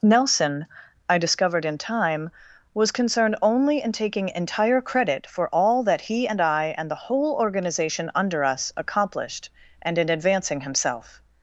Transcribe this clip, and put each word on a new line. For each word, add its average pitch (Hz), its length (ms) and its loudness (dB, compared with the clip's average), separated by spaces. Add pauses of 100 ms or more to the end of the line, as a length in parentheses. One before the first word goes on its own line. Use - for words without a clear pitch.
Nelson, 208 600 4 (420)
I 175 120 4
discovered 170 440 0
in 151 140 -4
time, 165 540 -2 (420)
was 214 180 0
concerned 226 480 0
only 269 440 2
in 226 80 -2
taking 208 380 -2
entire 214 520 0
credit 226 460 -2
for 170 220 -4
all 220 340 2
that 180 180 2
he 233 260 -2
and 208 160 -2
I 156 380 2
and 160 100 -6
the 151 200 -8
whole 277 260 0
organization 175 800 -2
under 170 300 0
us 131 320 -2
accomplished 160 760 -4 (320)
and 170 160 0
in 165 100 2
advancing 165 520 0
himself. 131 600 -4 (220)